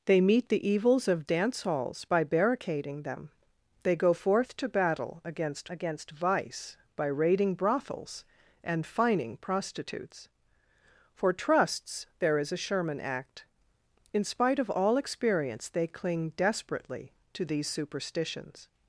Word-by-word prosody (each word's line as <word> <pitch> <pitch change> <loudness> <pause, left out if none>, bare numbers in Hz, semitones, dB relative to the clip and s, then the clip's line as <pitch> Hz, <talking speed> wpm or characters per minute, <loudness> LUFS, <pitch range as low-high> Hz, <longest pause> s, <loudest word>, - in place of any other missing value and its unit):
They 195 -3 +8
meet 220 +6 +5
the 210 -2 +1
evils 245 +5 +4
of 170 -6 +1
dance 195 +9 +1
halls 150 - -3
by 170 -2 +3
barricading 160 - 0
them; 145 +2 -9 0.5
they 180 -2 +3
go 175 +1 +5
forth 205 +8 +2
to 265 - -3
battle 170 - 0
against 160 -1 -5
against 165 -3 -6
vice 180 +5 -2 0.2
by 150 - -1
raiding 180 +7 +3
brothels 200 +10 -2 0.4
and 165 -2 -2
fining 200 - +1
prostitutes. 190 0 -6 0.8
For 185 -2 +2
trusts 300 - +2
there 155 -5 +3
is 145 +4 -2
a 180 - -4
Sherman 170 -8 -2
Act. 130 -1 -6 0.7
In 210 -1 +2
spite 255 +7 +2
of 245 -7 -1
all 200 +5 +3
experience 175 - -1
they 165 -1 -1
cling 165 -2 -3
desperately 190 +7 -2 0.2
to 185 - -3
these 150 -3 -2
superstitions. 155 +2 -5
175 Hz, 135 wpm, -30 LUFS, 155-200 Hz, 0.8 s, They